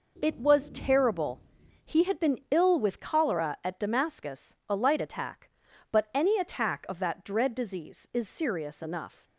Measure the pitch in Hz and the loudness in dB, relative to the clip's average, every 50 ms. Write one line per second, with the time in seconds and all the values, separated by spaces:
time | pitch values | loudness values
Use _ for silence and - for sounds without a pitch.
0 | _ _ _ - 302 311 302 - 233 294 294 294 - - - - - - 269 277 | _ _ _ -2 -2 -2 -2 2 6 6 6 6 4 -4 -8 -6 0 2 4 4
1 | 269 240 185 165 156 131 127 - _ _ _ _ - - _ _ _ - - 311 | 4 2 2 0 -2 -4 -4 -8 _ _ _ _ -20 -20 _ _ _ 0 2 2
2 | 349 359 392 - 339 294 262 - _ _ 294 330 359 370 359 294 214 202 - - | 2 2 0 0 2 0 0 0 _ _ 4 4 6 4 4 4 2 0 -2 -4
3 | - - - 311 320 269 190 160 165 151 147 - - 185 185 _ 208 202 226 254 | -10 0 2 2 2 4 2 0 0 0 -2 -4 -6 -6 -4 _ -2 0 0 0
4 | 294 330 - - - 147 135 - - - - _ _ - 202 196 226 269 311 240 | 0 -2 -4 -8 -8 -10 -10 -8 -12 -14 -14 _ _ -4 -2 0 2 2 2 0
5 | 156 147 - - 139 120 - _ - _ _ _ _ _ - - _ _ - 214 | -2 -6 -6 -8 -8 -8 -8 _ -20 _ _ _ _ _ -20 -20 _ _ 0 0
6 | 214 _ - 277 311 392 440 415 349 - - - 294 185 147 - - - 190 170 | 0 _ -2 0 2 2 2 0 -2 -4 -4 -4 -2 -2 -2 -4 -6 -10 -6 -4
7 | 185 175 - - - - 202 220 254 269 220 254 240 190 196 180 151 - - - | -2 -4 -4 -6 -8 -4 -2 0 0 0 0 -4 -6 -4 -6 -8 -8 -10 -14 -14
8 | - _ - 240 220 - - - 320 262 190 165 151 147 - - 160 156 175 175 | -16 _ -4 -4 -4 -4 -4 -4 -4 -2 -2 -4 -4 -6 -8 -8 -8 -6 -6 -6
9 | 180 185 - - _ _ _ | -8 -10 -14 -20 _ _ _